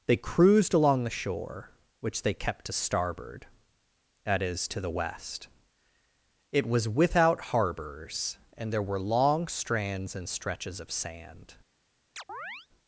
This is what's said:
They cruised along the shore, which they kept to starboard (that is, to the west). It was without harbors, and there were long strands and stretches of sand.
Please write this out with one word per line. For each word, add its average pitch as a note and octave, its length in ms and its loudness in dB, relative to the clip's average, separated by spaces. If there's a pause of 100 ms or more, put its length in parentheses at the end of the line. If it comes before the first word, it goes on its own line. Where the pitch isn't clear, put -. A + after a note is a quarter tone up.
They A#2+ 100 4
cruised G3 560 6
along C#3+ 300 6
the A#2 60 -2
shore, F2+ 600 -6 (280)
which - 240 -4
they G#2 100 2
kept - 320 -4
to - 80 -6
starboard E2+ 720 -4 (800)
(that G2 160 2
is, F2+ 280 -2
to G#2 120 -6
the F#2 80 -4
west). - 580 -6 (1040)
It C#3 140 2
was A#2 240 0
without E3 520 4
harbors, D#2 960 -2 (200)
and A2 160 -4
there A2 80 0
were G2 180 -2
long C3 480 2
strands G2 680 -4
and F2+ 120 -8
stretches F#2 520 -6
of E2 120 -12
sand. E2 640 -10 (1300)